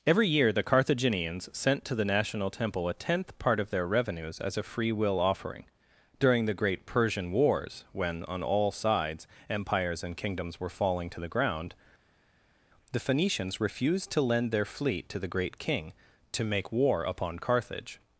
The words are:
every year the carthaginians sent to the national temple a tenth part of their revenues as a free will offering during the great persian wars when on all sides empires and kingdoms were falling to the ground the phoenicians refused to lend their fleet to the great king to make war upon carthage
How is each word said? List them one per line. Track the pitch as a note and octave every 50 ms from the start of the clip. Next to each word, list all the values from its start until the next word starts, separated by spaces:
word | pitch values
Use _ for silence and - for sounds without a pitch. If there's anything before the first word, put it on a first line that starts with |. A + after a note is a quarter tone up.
| _
every | D#3 E3 G#3 A3+
year | F3+ D3+ D3+ C3 A2+
the | G2 G#2+ G2
carthaginians | - C3+ C3 B2+ - D3 B2 C3 B2+ G#2+ F2+ E2+ E2 E2+ F#2 - - -
sent | - - C3+ C#3 C#3+ -
to | - C3
the | G#2+ G#2
national | G2+ G2+ G#2 G#2+ - - G#2+ G2 G2
temple | - - A#2+ G#2+ - F#2+ E2+ F2
a | F2
tenth | - - - E3+ F#3 F#3+ - -
part | - - C3 A2+ G#2
of | G2+ -
their | - F#2 F2
revenues | E2+ G2+ A#2+ B2 A2+ F#2 E2 D#2+ D#2+ E2 -
as | - F#2+ -
a | - -
free | - - - A2+ A2+
will | A2+ G#2 G#2+ G2+ F#2+ F#2
offering | F2 F#2+ F#2+ - - F2 - - - - _ _ _ _ _ _ _ _ _
during | _ C#3 C3 B2 A#2 A2+
the | G#2+ G2+
great | - A2 G2 F#2 - -
persian | - - B2 A2+ A2 - G#2 F2+ F2
wars | F2+ A2+ D3 C3+ G2+ C#2 - - - - - -
when | - F#2+ F2+ F2 E2+ D#2+ -
on | - F#2 F#2
all | D#2 B1 F#2+ G#2 G#2 G2+
sides | - - - A2 A2 F#2+ D#2 D#2 D#2+ D#2+ - _ - - -
empires | - A2 G#2 G2 - G#2 F#2+ F2+ F2 E2+ - -
and | F2 E2+
kingdoms | - - G#2 F#2 F2 E2+ E2+ E2 -
were | F#2 F2
falling | - - G#2 F#2+ F2+ F2+ E2+ E2+
to | - E2+
the | E2+ E2+
ground | - A#2 C#3 A#2+ E2 D#2 E2+ E2+ - _ _ _ - _ _ _ _ _ _ _ _ _ _ _ _ _ _ _ _ _ _ _
the | - A#2+
phoenicians | - - C3 D3 F3+ G3+ - - F#2+ F#2 - -
refused | A2 G2+ - - B2 C#3+ F3+ G3 - -
to | - D#3
lend | C#3 A#2+ A#2 A#2 A#2+ A#2
their | A2+ G#2+ G#2
fleet | - - - C#3+ C#3 G2 D#2 - _
to | - G2
the | F#2 F2
great | - F#2 F#2 - - _
king | - - D3+ F#2+ D#2 D#2+ - _ - _ _ _ _ _
to | - - A#2
make | G#2+ G#2 G2 F#2 -
war | A2+ A#2 C#3 C#3 G#2+ E2 D2
upon | F#2 F#2 - F#2+ E2+ E2 F2
carthage | - - B2 B2 G#2+ - - - A2 - - - _ _ _